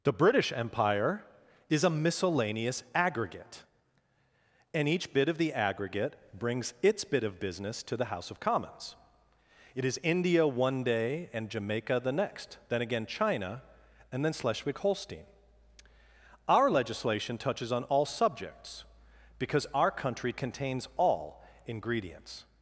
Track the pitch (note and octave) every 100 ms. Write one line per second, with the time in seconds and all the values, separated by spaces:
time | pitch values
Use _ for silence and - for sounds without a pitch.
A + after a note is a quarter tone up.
0 | - - F3 B3+ - B2+ A#2 A#2+ G#2 G2+
1 | A#2+ G#3 - - - _ _ D#3 F3 D#3
2 | D#3+ - F#3 D#3 G#2+ A2 A#2 - - D#3+
3 | F3+ C3 G2 F2+ - - - _ _ _
4 | _ _ _ _ _ _ _ D#3+ D3 E3+
5 | - C#3 C#3 D#3+ D#3+ C3 G2+ G2 G2 G2+
6 | G#2+ - - F#2+ A#2 B2 A2+ - G3 A3
7 | - C3+ A2 F2+ G2 F2 G2+ A#2 - A#2+
8 | A#2+ F#2+ - G#2+ G#3+ G#3+ - - - -
9 | _ _ _ _ _ - - B2+ C3 -
10 | E3 F3+ F3+ E3+ D#3 B2 B2+ C3+ B2 A2+
11 | A2+ D#3 F3 A2+ A2 A2+ G2+ G#2+ - B2+
12 | B2+ D3 G3+ - - - - A#2+ A#2 A#2+
13 | A2 - G#3+ C#3+ F#2 A#2+ - - - -
14 | - B2+ D#3 D3+ B2 A2 C#3+ C3+ G3+ F#3+
15 | - D#2 - - - - _ - - -
16 | - - - - - F#3+ C4+ D#3 A#2 A2
17 | B2 G#2+ - A2+ C#3 A#2+ A#2 A#2+ B2 C#3
18 | D3 - A3+ A#2+ F2 - - - - -
19 | - - - - C3 D3+ - C#3 F3 -
20 | C#3 A#2 B2 - B2 - C3+ C3 - -
21 | F3+ F2 D2+ - - - - A2+ G#2+ A#2
22 | F#2 D#2 - - - _